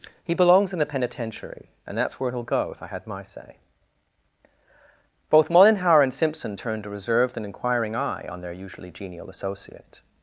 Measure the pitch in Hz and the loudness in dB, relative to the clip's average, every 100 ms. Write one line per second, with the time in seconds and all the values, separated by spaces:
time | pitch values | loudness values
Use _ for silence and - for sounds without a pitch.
0 | - _ - 165 175 185 196 170 151 139 | -20 _ -4 2 6 6 4 -2 -2 0
1 | 123 - 110 - 82 - - _ - 107 | -2 -2 -6 -6 -12 -12 -16 _ -8 -2
2 | 127 - 127 123 117 131 90 82 92 92 | -2 -2 -4 -4 -2 -2 -2 -8 -10 -10
3 | - 98 101 - - - _ _ _ _ | -8 -10 -10 -16 -16 -20 _ _ _ _
4 | _ _ _ _ _ _ _ _ _ _ | _ _ _ _ _ _ _ _ _ _
5 | _ _ _ 156 156 170 202 208 180 156 | _ _ _ 4 6 8 8 6 4 4
6 | 131 - 156 151 113 101 117 110 104 104 | 4 2 -2 0 -8 -6 -6 -6 -6 -8
7 | 98 117 123 117 104 95 123 123 110 113 | 0 2 2 -2 -8 -6 -2 -2 -2 -4
8 | 139 90 82 90 90 87 95 - 92 - | -4 -6 -8 -8 -8 -10 -12 -12 -14 -10
9 | 98 87 82 - 98 98 - - _ - | -10 -10 -12 -8 -8 -6 -12 -16 _ -20
10 | _ _ | _ _